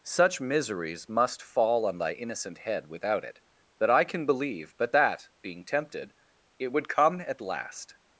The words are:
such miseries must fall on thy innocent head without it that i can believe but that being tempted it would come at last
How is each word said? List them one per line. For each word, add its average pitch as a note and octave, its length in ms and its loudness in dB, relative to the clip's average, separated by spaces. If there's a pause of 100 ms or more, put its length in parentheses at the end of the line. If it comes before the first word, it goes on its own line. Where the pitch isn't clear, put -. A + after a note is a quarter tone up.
such F3 380 2
miseries G#2 680 -2
must A#2 340 0
fall A2+ 440 2
on F#2+ 120 0
thy E2+ 160 -2
innocent A2 460 -8
head F2+ 280 -4
without F#2 360 -2
it - 160 -14 (400)
that A2 100 4
i C3+ 140 6
can E3+ 220 -4
believe C3 520 -2
but A#2+ 160 0
that C3 360 4 (140)
being F2 240 -12
tempted C#3+ 480 -4 (460)
it B2+ 140 -4
would D3 180 -2
come E3+ 320 4
at - 200 -8
last - 540 -8 (240)